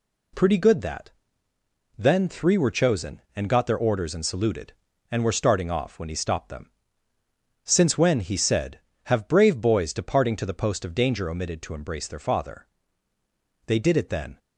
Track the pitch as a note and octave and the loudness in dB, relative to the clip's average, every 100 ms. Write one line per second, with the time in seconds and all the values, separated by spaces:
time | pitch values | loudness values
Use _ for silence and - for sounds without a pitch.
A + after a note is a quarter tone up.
0 | _ _ _ - F#3+ G3+ G#3+ F3+ F#2 C#2 | _ _ _ 0 2 4 4 2 -2 -8
1 | - _ _ _ _ _ _ _ _ - | -14 _ _ _ _ _ _ _ _ 0
2 | A2 F#3+ F#3 - E3 G3+ B2+ - C3 G2 | 2 2 0 0 2 4 2 2 0 0
3 | D2 - _ - G2+ B2 A#2+ G#2+ A2+ G2 | -4 -14 _ -8 0 0 0 0 0 0
4 | E2 E2 D#2 F#2 G#2+ D#2 - _ _ _ | -4 -6 -6 -2 -2 -4 -12 _ _ _
5 | _ A#2 A2+ - C3 G2 E2+ E2+ - - | _ -2 -2 0 0 0 -2 -6 -6 -10
6 | D#2+ D#2 - F2 _ A#1+ - _ _ _ | -10 -6 -4 -4 _ -16 -16 _ _ _
7 | _ _ _ _ _ _ - - E3+ - | _ _ _ _ _ _ 0 4 4 4
8 | F3 C#3+ F2 F#2+ - G2 C2 - _ _ | 2 2 -2 -4 0 0 -2 -14 _ _
9 | - B2 - F3 G#3+ C3+ A#2 G#2+ D#2+ - | -2 -2 4 6 6 4 2 2 2 -6
10 | - C#3 A#2+ G#2+ F#2+ - A2 G2 F#2 E2+ | 0 2 2 -2 -4 -2 -2 -2 -6 0
11 | B2+ G#2 F2 E2+ F2 D#2+ - D#2 D2 D#2+ | 0 0 -4 -4 -6 -8 -10 -10 -8 -8
12 | - D#2+ - G#2+ - - _ _ _ _ | -8 -8 -4 -4 -4 -16 _ _ _ _
13 | _ _ _ _ _ _ - A2+ D#3 D#3 | _ _ _ _ _ _ -2 0 2 0
14 | - E2 C2 - _ | -2 -8 -8 -16 _